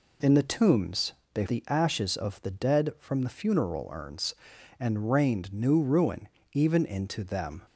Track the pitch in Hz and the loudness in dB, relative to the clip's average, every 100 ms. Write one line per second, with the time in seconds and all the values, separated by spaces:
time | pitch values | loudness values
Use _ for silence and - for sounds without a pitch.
0 | _ _ 139 143 139 - 220 120 87 92 | _ _ 6 6 4 2 4 4 2 -4
1 | - - _ - 98 120 - 147 165 - | -6 -8 _ -4 -2 -2 -2 0 0 0
2 | 98 - 104 - 98 95 123 147 151 - | -4 -4 -6 -6 -10 -4 2 2 0 -6
3 | - 135 127 - 214 196 95 78 50 76 | -6 -4 -4 -4 0 0 0 -4 -8 -10
4 | 71 71 - - - - - - 120 107 | -12 -8 -10 -10 -20 -20 -20 -6 -4 -2
5 | 110 135 143 107 95 101 123 160 135 156 | 0 2 2 0 -4 -2 2 2 2 2
6 | 147 85 101 _ _ 139 156 170 160 98 | 2 -2 -14 _ _ 0 2 2 0 -4
7 | 98 - 92 98 76 80 - | -4 -6 -6 -4 -6 -10 -16